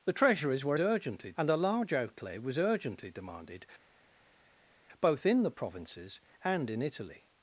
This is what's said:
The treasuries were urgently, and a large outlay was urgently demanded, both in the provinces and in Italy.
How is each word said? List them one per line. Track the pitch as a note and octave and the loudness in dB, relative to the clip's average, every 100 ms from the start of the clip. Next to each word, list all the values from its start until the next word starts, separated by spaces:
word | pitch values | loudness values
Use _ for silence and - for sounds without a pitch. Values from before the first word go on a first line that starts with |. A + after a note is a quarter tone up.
The | - | -2
treasuries | F3 C4+ F#3 C#3+ C3 | 4 6 6 2 0
were | C#3+ D3 | 2 2
urgently, | F#3+ A3 C#3 G2 G2+ F2+ | 2 2 -2 -6 -8 0
and | D#3 | 2
a | D#3+ | 4
large | F#3 A3+ A3 | 2 0 0
outlay | C#3+ A2+ - G2 F#2 | 0 -2 -6 -8 -6
was | B2+ C3 | -4 0
urgently | G3 A3 B2+ F#2+ G2 | 0 0 -2 -8 -10
demanded, | E2 F#2 E2+ D#2+ F2+ - - _ _ _ _ _ _ _ _ _ _ _ - | -12 -12 -12 -14 -16 -18 -20 _ _ _ _ _ _ _ _ _ _ _ 2
both | F3 D3 | 2 4
in | F#3 B3 | 4 4
the | G3 | 2
provinces | - A2+ F#2 E2 F2 F#2 - _ - | -2 -8 -6 -12 -14 -14 -16 _ -6
and | F#3 F#3 A#2+ | -2 -2 -2
in | A2 | -2
Italy. | C#3+ - F#2+ - _ _ | -4 -6 -12 -14 _ _